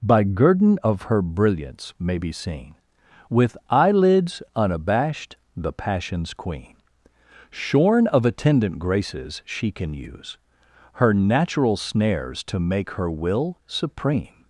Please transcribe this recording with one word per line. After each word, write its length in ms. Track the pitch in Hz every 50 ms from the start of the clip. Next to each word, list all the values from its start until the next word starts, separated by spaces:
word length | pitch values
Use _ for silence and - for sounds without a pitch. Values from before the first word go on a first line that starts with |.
| -
By 200 | 104 117 110 107
guerdon 560 | 98 95 92 131 170 190 185 208 208 208 - -
of 200 | 113 104 92 -
her 180 | - 113 104
brilliance 720 | 92 85 82 95 107 107 98 78 71 67 64 - - - - _
may 180 | 90 87 92
be 140 | 85 87 82
seen 460 | 78 - - 92 80 71 64 71 78 _ _ _ _ _ _ _ _ - _ _
With 260 | 117 120 123 117 - - _ _
eyelids 760 | 120 135 156 190 208 196 185 185 190 190 180 170 - - - _ _
unabashed 840 | 120 107 95 87 80 78 90 101 117 139 156 147 - - _ - _ _ _ _
the 160 | 101 76 78
passion's 640 | - - - 104 98 90 - - 92 87 82 - -
Queen. 420 | - - 95 80 65 64 - _ _ _ _ _ _ _ _ _ _ _ _ - - - _
Shorn 580 | - - - - - 139 160 196 226 240 233
of 180 | 220 - 131 117
attendant 520 | 120 113 - - 151 151 131 107 95 -
Graces 640 | - 85 90 92 101 101 - - 69 64 65 - - _
she 260 | - - - 117 107
can 220 | - - 92 78 76
use 440 | 69 62 57 - - - - - _ _ _ _ _ _ _ _ _ _ _ _
Her 180 | - 127 113 104
natural 640 | 101 98 98 117 139 175 - - 151 135 117 104
snares 640 | - - - - 107 107 110 98 73 64 64 65 - -
to 160 | - - 95
make 320 | 85 87 95 101 95 -
her 180 | - - 92 85
will 480 | 80 78 80 87 95 117 151 180 180 _ _
supreme. 760 | - - - - 156 _ - - 139 147 113 - - _ _ _